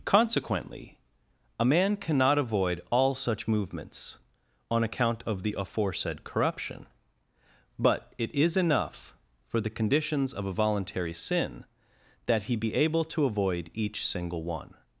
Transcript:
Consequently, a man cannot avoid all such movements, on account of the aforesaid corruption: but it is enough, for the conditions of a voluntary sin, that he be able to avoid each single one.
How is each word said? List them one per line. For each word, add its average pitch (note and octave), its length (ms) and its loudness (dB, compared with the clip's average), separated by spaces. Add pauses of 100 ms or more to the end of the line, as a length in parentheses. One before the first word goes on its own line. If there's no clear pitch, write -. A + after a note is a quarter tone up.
Consequently, G#2 920 0 (600)
a A#2 60 4
man F3+ 300 4
cannot C#3+ 420 2
avoid G2 440 0 (100)
all C3+ 220 4
such - 340 -2
movements, G2+ 680 -2 (520)
on A#2 140 2
account A2+ 420 0
of G2 180 -2
the G#2 140 -2
aforesaid F#2 680 -2
corruption: - 640 -4 (880)
but A#2 400 0
it A#2 160 -2
is D#3+ 240 2
enough, C#3+ 560 0 (340)
for A#2 140 0
the G#2+ 80 -2
conditions C3+ 640 0
of G2+ 120 -4
a G2 80 -2
voluntary G2 600 0
sin, E2 520 -2 (600)
that A2 180 2
he B2 120 0
be G#2+ 180 -2
able D#3 300 2
to D#3 220 0
avoid F#2+ 480 0
each G#2+ 320 -4
single F2 380 -2
one. E2 300 -6 (260)